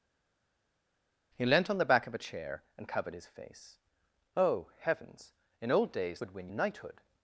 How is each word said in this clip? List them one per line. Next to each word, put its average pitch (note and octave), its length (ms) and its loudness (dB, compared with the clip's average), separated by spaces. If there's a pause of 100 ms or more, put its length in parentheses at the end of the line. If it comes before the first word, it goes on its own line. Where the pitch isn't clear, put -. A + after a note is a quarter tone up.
(1300)
He B2 120 0
leant E3 240 6
on G3 80 0
the E3+ 60 4
back B2 220 6
of A#2 60 -8
a A#2+ 60 -6
chair, D2+ 440 -8 (140)
and G#2 100 -12
covered F2+ 280 -4
his F2 100 -12
face. - 540 -18 (580)
"Oh, D3 320 2 (120)
heavens! - 520 -4 (300)
In A#2 80 -2
old G3+ 200 4
days F2 300 -4
would G2 160 -8
win F#2 140 -10
knighthood!" C3 500 -4 (240)